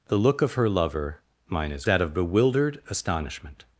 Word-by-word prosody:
The 105 - +1
look 135 +9 +3
of 150 - +2
her 120 -3 +2
lover 80 -5 -2 0.3
mine 75 -1 -3
as 70 -1 -10
that 95 -1 +4
of 80 -4 -1
bewildered 130 - +2
astonishment. 80 -8 -5
95 Hz, 175 wpm, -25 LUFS, 80-125 Hz, 0.3 s, that